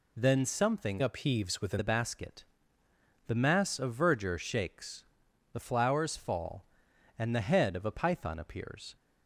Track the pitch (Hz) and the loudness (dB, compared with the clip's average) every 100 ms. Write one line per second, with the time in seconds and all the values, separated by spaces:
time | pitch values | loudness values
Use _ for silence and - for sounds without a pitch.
0 | _ - 127 135 131 - 208 220 107 98 | _ 0 4 4 2 2 2 2 -2 0
1 | 131 - 151 120 92 - 101 101 104 113 | 0 0 0 0 0 -4 -2 -2 0 0
2 | 117 - - - - _ _ _ _ _ | 0 -6 -12 -12 -20 _ _ _ _ _
3 | _ _ - 120 135 185 202 - 131 117 | _ _ -2 2 4 4 2 -2 -4 2
4 | 175 123 98 85 - 120 92 - - - | 4 4 0 -2 -2 -2 -2 -6 -14 -14
5 | _ _ _ _ _ 117 - 120 123 143 | _ _ _ _ _ -12 -2 2 2 2
6 | 156 - - 90 82 92 _ _ _ _ | -2 -4 -4 -4 -4 -10 _ _ _ _
7 | _ - 113 120 98 185 113 90 107 - | _ -6 0 0 2 4 4 0 -4 -2
8 | 175 175 - 80 76 - - - - - | -2 0 -4 -6 -8 -10 -10 -12 -16 -18
9 | _ _ | _ _